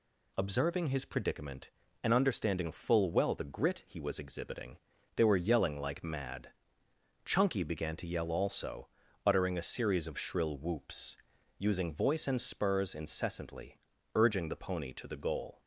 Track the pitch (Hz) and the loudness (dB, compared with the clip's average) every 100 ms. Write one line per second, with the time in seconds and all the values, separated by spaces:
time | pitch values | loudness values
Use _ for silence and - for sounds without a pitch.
0 | _ _ _ - 98 101 160 175 160 135 | _ _ _ -4 -2 0 0 0 0 -2
1 | - 123 82 - 73 67 - _ _ _ | -2 -2 -2 -4 -6 -8 -12 _ _ _
2 | 117 120 131 - 110 92 82 - - 113 | 2 4 4 2 0 0 -2 -4 4 4
3 | 95 98 143 92 73 69 151 185 - 82 | 6 2 2 -2 -6 0 0 0 -10 -6
4 | 73 - 71 - 65 - 60 - _ _ | -4 -4 -8 -8 -8 -8 -10 -14 _ _
5 | _ - 113 98 87 117 85 71 71 73 | _ 2 4 4 4 4 2 0 -4 -4
6 | 82 76 65 64 - _ _ _ _ _ | -4 -4 -6 -10 -12 _ _ _ _ _
7 | _ _ - - 202 101 78 82 80 80 | _ _ -2 2 4 2 -2 -2 -2 -4
8 | 85 82 82 82 98 - 67 60 - _ | -2 -2 0 0 0 -2 -4 -8 -14 _
9 | _ _ 101 95 92 87 - - 113 92 | _ _ 4 4 4 0 -2 -2 2 2
10 | 80 73 - 90 80 69 80 78 - - | 0 -6 -2 0 0 0 -2 -2 -4 -6
11 | - - _ _ _ _ 104 92 85 76 | -4 -8 _ _ _ _ 0 2 -2 0
12 | 113 156 - 131 - - 101 98 95 82 | 0 0 0 0 -2 0 2 2 0 -4
13 | 90 - 107 - 69 64 60 - _ _ | -2 0 0 -2 -6 -10 -12 -16 _ _
14 | _ 110 113 98 80 78 - 87 69 64 | _ 4 4 4 -2 -4 -4 -4 -4 -8
15 | - 71 80 73 60 - | -10 -4 -2 -2 -4 -12